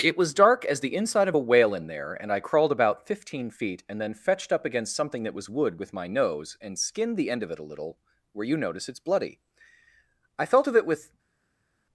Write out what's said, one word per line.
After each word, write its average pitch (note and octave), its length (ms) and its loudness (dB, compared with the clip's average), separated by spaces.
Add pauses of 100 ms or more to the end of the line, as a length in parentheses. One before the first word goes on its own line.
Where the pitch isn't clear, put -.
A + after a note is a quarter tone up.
It E3+ 160 2
was E3+ 160 2
dark A3+ 320 6
as C#3 140 0
the C3+ 160 -4
inside G3+ 320 2
of D#3+ 100 0
a D3+ 60 4
whale A#2 340 6
in E2 140 -6
there, D#2 260 -8
and G#2 180 -6
I G2+ 60 0
crawled D3+ 320 2
about A#2 340 2
fifteen C#3 460 -8
feet F#2+ 380 -6
and G#2+ 120 -8
then G#2+ 140 -4
fetched - 380 -2
up D#3+ 120 -2
against A#2 300 -4
something C#3+ 300 -4
that G#2+ 100 -6
was G2 160 -10
wood A2 300 -2
with G2 120 -10
my F#2 140 -8
nose F2 540 -2
and G2+ 180 -12
skinned A3+ 380 -4
the D#3+ 120 -2
end A#2+ 140 -4
of F2 80 -8
it E2 80 -6
a D#2 60 -12
little D2+ 340 -12 (340)
where G#2 140 -6
you C#3+ 100 0
notice F#2+ 320 -6
it's B2+ 120 -14
bloody. E3+ 400 -2 (1000)
I D3+ 80 -2
felt C4 220 4
of A#3+ 80 2
it F3+ 100 4
with D#3 260 -4 (840)